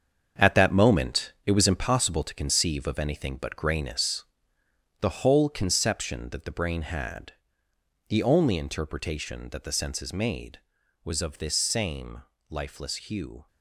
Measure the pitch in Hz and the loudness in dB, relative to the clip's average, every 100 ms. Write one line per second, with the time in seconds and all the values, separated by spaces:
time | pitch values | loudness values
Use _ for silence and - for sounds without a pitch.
0 | _ _ _ - 98 - 95 95 113 90 | _ _ _ 4 6 8 6 8 8 6
1 | 64 - - _ - 101 98 90 - 127 | 2 -4 -6 _ 2 4 4 2 2 0
2 | - 80 71 - 71 - 90 71 69 69 | 0 -2 -4 -4 -2 0 0 -2 -4 -2
3 | 73 73 69 65 - - 76 80 67 60 | -4 -4 -8 -6 -10 -2 -2 0 -4 -4
4 | - - _ _ _ _ _ _ _ _ | -4 -4 _ _ _ _ _ _ _ _
5 | 101 - 127 147 147 - 92 - 113 101 | -4 2 4 6 4 0 0 0 0 -2
6 | - 60 60 67 - 78 85 82 80 78 | -6 -8 -8 -10 -8 -4 -2 -2 -4 -6
7 | 62 - - _ _ _ _ _ _ _ | -6 -10 -18 _ _ _ _ _ _ _
8 | _ 104 104 165 151 87 69 - 78 71 | _ 0 4 4 4 0 -4 -6 -6 -6
9 | - 76 - 60 62 65 - - 71 73 | -6 -6 -8 -12 -10 -12 -6 -6 -6 -8
10 | 65 90 117 69 58 - _ _ _ _ | -8 -4 -4 -4 -10 -20 _ _ _ _
11 | - 78 82 - 78 - - 117 98 71 | -6 -4 -6 -6 -4 -2 -2 -2 -2 -6
12 | 60 60 _ _ _ 76 71 - 73 - | -10 -14 _ _ _ -8 -8 -10 -10 -10
13 | - 107 67 57 _ _ | -8 -8 -8 -12 _ _